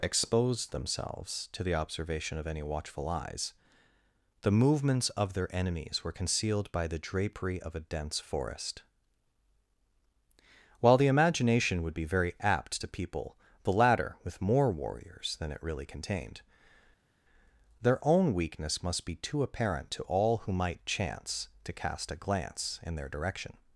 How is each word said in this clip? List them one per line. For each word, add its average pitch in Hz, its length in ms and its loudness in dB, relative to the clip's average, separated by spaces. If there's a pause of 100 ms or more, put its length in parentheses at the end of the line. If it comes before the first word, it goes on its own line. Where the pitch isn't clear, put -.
Exposed 117 680 2
themselves - 800 -6
to - 120 -6
the 87 120 2
observation 80 640 -2
of 78 80 -4
any 78 160 -4
watchful 73 440 -4
eyes, 80 460 -4 (880)
the - 80 4
movements 131 600 4
of 101 240 -2
their 92 220 -2
enemies 87 480 -2
were 85 80 -4
concealed 104 600 0
by 85 160 0
the 80 100 -4
drapery 95 640 -4
of - 140 -8
a 80 100 -6
dense 76 340 -4
forest. - 640 -6 (2000)
While 123 180 10
the 139 80 6
imagination 123 760 4
would 80 100 -2
be 80 220 -2
very 90 240 2
apt 98 420 0
to - 80 -8
people - 500 -6 (260)
the 98 100 2
latter 117 500 4
with - 160 -10
more 120 320 4
warriors 57 680 -8
than 78 140 -4
it - 100 -10
really 76 240 -4
contained, 76 540 -6 (1400)
their 120 200 4
own 165 320 4
weakness 80 480 -2
must 87 220 -2
be 85 120 -6
too - 280 -4
apparent 98 480 -2
to - 120 -8
all 110 340 2
who 101 160 -4
might 90 320 -2
chance - 640 -6 (160)
to - 80 -6
cast - 360 -6
a 78 120 -8
glance - 600 -4
in 82 120 -4
their 71 140 -6
direction. - 480 -6 (180)